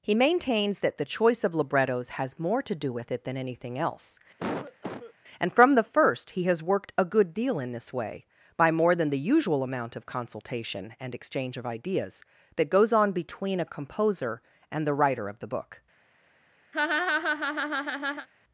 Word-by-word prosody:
He 210 - +2
maintains 245 - +3
that - - -1
the 150 - -2
choice 230 - +3
of 205 - +1
librettos 135 -5 +1
has 135 +2 -5
more 220 +11 0
to 210 - -3
do 145 -7 -4
with 120 0 -9
it 125 - -4
than 130 0 -6
anything 125 -1 -8
else, - - -2 1.2
and 175 +1 0
from 245 +6 +9
the 230 - +7
first 295 +8 +3
he 185 - -3
has 175 -2 +2
worked 195 +4 -1
a 185 - +4
good 195 -2 +3
deal 245 +5 -1
in 125 -2 -6
this 115 -1 -5
way - - -6 0.3
by 165 -1 +7
more 165 +2 +5
than 165 -4 +1
the 140 - 0
usual 170 - +2
amount 125 -2 -6
of - - -11
consultation 115 -3 -7
and 130 -2 -9
exchange 130 0 -5
of 125 - -10
ideas 120 +10 -4 0.3
that 160 -3 +2
goes 215 +7 +5
on 210 -2 +5
between 190 +1 -4
a 165 - -1
composer 200 +8 -3 0.3
and 155 +1 -3
the 150 - +1
writer 135 -7 +2
of 100 +3 -11
the - - -10
book. - - -8
160 Hz, 170 wpm, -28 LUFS, 130-205 Hz, 1.2 s, from